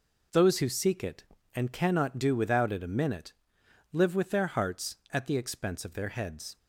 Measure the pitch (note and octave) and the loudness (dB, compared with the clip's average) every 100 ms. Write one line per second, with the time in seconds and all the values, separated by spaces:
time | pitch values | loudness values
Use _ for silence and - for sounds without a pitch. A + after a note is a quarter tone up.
0 | _ _ _ E3 F#3 F3+ C3 - F#3+ F#3 | _ _ _ 6 6 6 -2 0 0 0
1 | F#2 - _ - _ - B2 - F3+ F3 | -6 -8 _ -20 _ -4 -4 0 0 2
2 | C3+ B2+ C#3 B2 A2 A#2+ A#2 G2 F2 G#2 | 0 0 0 2 2 2 2 -2 -2 0
3 | D#3 F2+ - _ _ _ _ _ _ D3+ | 0 -2 -10 _ _ _ _ _ _ 2
4 | F#3 F#3 F3+ G3+ F#3 - F#2+ F2+ - - | 2 2 0 0 0 0 -2 -2 -10 -10
5 | _ C#3 C3 C#3 A#2+ - G2 F2 F#2 F#2 | _ -6 -2 -2 -2 -6 -6 -6 -8 -6
6 | G2+ - F#2+ D#2 - - | -6 -4 -6 -8 -14 -14